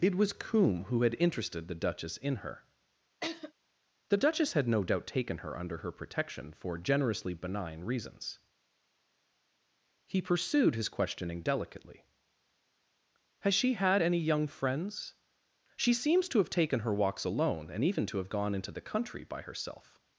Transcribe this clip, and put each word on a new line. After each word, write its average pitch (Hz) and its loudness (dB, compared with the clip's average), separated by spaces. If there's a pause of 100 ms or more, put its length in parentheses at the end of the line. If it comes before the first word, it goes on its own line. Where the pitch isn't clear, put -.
It 180 4
was 196 2
Coombe 107 2
who 117 2
had 117 4
interested 104 0
the 87 -4
Duchess 82 -2
in 135 -2
her. - -10 (1400)
The 202 4
Duchess 302 2
had 139 4
no 113 4
doubt 92 0
taken 127 -2
her 73 -6
under 87 -6
her 87 -6
protection - -8
for 87 -6
generously 117 0
benign 87 -6
reasons. - -8 (1600)
He - 0
pursued 180 2
his 113 -2
questioning 85 -2
delicately. - -6 (1400)
"Has 202 2
she 247 2
had 190 4
any 175 4
young 151 2
friends? 147 -4 (600)
She - 2
seems 330 2
to - 2
have 185 4
taken 156 2
her 107 0
walks 101 2
alone 95 0
and 95 0
even 165 2
to 101 -4
have 92 -2
gone 101 0
into 95 -4
the 82 -10
country 214 -4
by 67 -8
herself." - -12 (180)